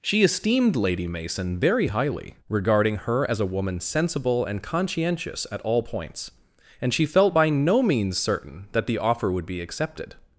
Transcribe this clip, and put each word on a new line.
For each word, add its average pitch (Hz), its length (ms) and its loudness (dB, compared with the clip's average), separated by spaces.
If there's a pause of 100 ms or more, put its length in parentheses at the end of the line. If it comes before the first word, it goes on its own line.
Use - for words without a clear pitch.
She 208 220 2
esteemed 220 520 2
Lady 90 320 0
Mason 87 520 -4
very 185 280 2
highly, 117 480 -4 (140)
regarding 107 480 2
her 120 320 0
as 110 100 -2
a 107 60 2
woman 95 340 -2
sensible 127 680 0
and 101 180 -4
conscientious 170 880 -4
at 107 100 -6
all 117 220 0
points, 95 500 -8 (500)
and 127 120 0
she 156 140 2
felt 185 280 4
by 160 160 4
no 156 340 2
means 110 360 2
certain 95 540 -4
that 113 140 0
the 113 120 -2
offer 110 320 0
would 90 160 -2
be 87 140 -6
accepted. - 560 -8 (220)